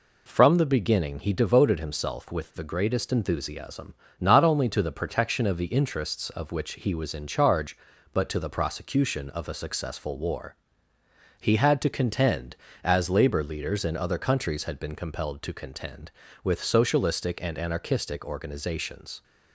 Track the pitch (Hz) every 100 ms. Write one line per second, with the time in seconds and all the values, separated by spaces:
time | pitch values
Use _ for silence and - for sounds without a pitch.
0 | _ _ - - 135 170 151 131 95 104
1 | 73 71 101 90 80 120 135 85 76 -
2 | 73 58 - 85 - - 80 85 104 120
3 | - 127 101 80 - 73 - - - -
4 | - _ 90 120 165 151 123 - 82 -
5 | 82 - 117 - 110 87 87 123 143 78
6 | 78 - - - 80 82 76 - 104 82
7 | 78 76 76 - 143 85 80 - - -
8 | _ 101 95 92 78 - 76 - - 139
9 | 135 73 69 82 80 80 80 - 65 -
10 | 76 69 85 73 - - _ _ _ _
11 | _ _ - _ - 107 143 147 139 -
12 | 123 - 131 73 62 - - - - 92
13 | 85 95 127 80 73 76 76 101 82 80
14 | 87 85 - 135 - 76 - 76 76 76
15 | 82 - 78 71 - - 69 - 71 -
16 | 76 _ - - 95 87 - 113 120 147
17 | 92 - 87 87 87 76 85 82 - 127
18 | - 76 78 73 78 73 87 80 - -
19 | - - _ _ _